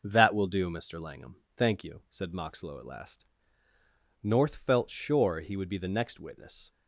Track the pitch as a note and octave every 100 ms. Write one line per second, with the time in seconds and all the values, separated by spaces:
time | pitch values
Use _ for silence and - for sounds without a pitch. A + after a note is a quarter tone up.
0 | G2+ A2 A2 G#2 G2 F#2+ F2+ E2 - E2
1 | D#2+ C#2+ - - _ - A#2+ G#2 D#2+ D#2+
2 | _ - F#2 F2+ D#2+ - E2+ C#2 B1 B1
3 | - - - _ _ _ _ _ _ _
4 | _ _ G#2 A#2 D3+ - - B2 A2+ -
5 | - D3 G#2 D#2+ F2+ G2 F2+ F#2+ F#2 G2+
6 | A#2+ - D#2 - - - - _